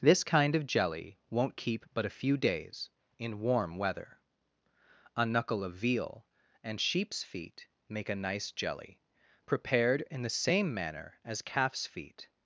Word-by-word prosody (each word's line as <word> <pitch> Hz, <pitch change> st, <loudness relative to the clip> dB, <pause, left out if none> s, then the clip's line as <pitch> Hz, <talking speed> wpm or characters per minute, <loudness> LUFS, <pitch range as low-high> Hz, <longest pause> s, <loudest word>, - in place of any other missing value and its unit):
This 180 Hz, -, +9 dB
kind 150 Hz, -2 st, +5 dB
of 155 Hz, -2 st, +2 dB
jelly 130 Hz, -, 0 dB
won't 120 Hz, +4 st, +1 dB
keep 115 Hz, -1 st, -3 dB
but 110 Hz, -2 st, 0 dB
a -, -, -5 dB
few 135 Hz, +6 st, +1 dB
days, 140 Hz, -, -1 dB, 0.3 s
in 115 Hz, -3 st, -5 dB
warm 110 Hz, -7 st, +1 dB
weather. 95 Hz, -1 st, -3 dB, 1.0 s
A 120 Hz, 0 st, +3 dB
knuckle 115 Hz, -2 st, +1 dB
of 90 Hz, -2 st, -6 dB
veal, 120 Hz, +5 st, -1 dB, 0.4 s
and 110 Hz, -2 st, -4 dB
sheep's 195 Hz, +5 st, +1 dB
feet, 485 Hz, -, -11 dB, 0.2 s
make 105 Hz, -1 st, -6 dB
a 100 Hz, -, 0 dB
nice 100 Hz, +1 st, -3 dB
jelly, -, -, -5 dB, 0.5 s
prepared 125 Hz, +3 st, +3 dB
in 135 Hz, -7 st, -6 dB
the 120 Hz, -, -2 dB
same 175 Hz, -, +3 dB
manner 80 Hz, -6 st, -6 dB
as -, -, -5 dB
calf's -, -, +1 dB
feet. -, -, -12 dB
115 Hz, 155 wpm, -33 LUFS, 105-135 Hz, 1.0 s, This